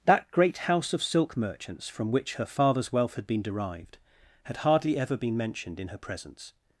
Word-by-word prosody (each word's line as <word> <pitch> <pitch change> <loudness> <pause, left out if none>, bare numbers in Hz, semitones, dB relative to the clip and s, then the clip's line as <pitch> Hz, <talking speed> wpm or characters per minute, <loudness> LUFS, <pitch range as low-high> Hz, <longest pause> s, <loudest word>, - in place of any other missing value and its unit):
That - - +6
great 175 -1 +4
house 175 +1 +1
of 175 - 0
silk 160 -4 +2
merchants 105 -7 -5
from 110 0 -4
which 135 +2 0
her 115 -4 -3
father's 135 -1 +2
wealth 120 -1 +1
had 100 - -8
been 110 -2 0
derived 100 -5 -7 0.5
had - - -9
hardly 155 -1 +4
ever 135 0 -1
been 120 -3 -2
mentioned 110 -7 -5
in 95 -1 -7
her - - -11
presence. - - -11
120 Hz, 195 wpm, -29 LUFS, 105-155 Hz, 0.5 s, That